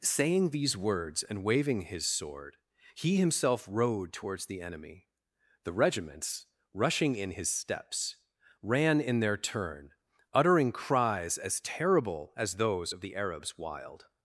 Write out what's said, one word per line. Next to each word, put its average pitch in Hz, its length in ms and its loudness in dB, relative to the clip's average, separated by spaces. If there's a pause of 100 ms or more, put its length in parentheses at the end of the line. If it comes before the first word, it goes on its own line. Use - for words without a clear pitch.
"Saying 175 460 2
these 143 260 0
words 92 460 -2
and 101 220 -6
waving 120 380 2
his 82 260 -6
sword, 71 500 -6 (380)
he 185 220 2
himself 147 520 2
rode 104 420 0
towards 95 360 -6
the 95 120 -8
enemy. 85 500 -12 (540)
The 87 100 -6
regiments, 85 720 -2 (260)
rushing 135 420 2
in 98 160 -4
his 90 220 -4
steps, - 640 -6 (460)
ran 147 380 4
in 120 180 2
their 104 180 2
turn, 78 540 -6 (420)
uttering 151 380 6
cries 110 680 0
as - 240 -4
terrible 123 760 2
as 98 200 -2
those 92 380 0
of 92 80 -10
the 95 160 -8
Arabs 90 420 -4
wild. 73 500 -10 (160)